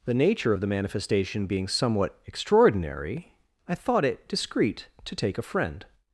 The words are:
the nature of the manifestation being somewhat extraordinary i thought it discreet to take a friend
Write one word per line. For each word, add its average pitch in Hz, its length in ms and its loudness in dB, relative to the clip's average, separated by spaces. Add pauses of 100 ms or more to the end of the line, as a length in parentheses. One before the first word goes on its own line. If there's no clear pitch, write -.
the 123 100 0
nature 139 380 2
of 98 100 2
the 104 60 0
manifestation 98 760 0
being 95 220 -2
somewhat 107 580 0
extraordinary 98 1080 0 (340)
i 170 80 -4
thought 220 300 0
it - 240 -2
discreet - 580 -2 (160)
to - 120 -12
take 101 220 -2
a - 40 -6
friend 101 440 -4 (280)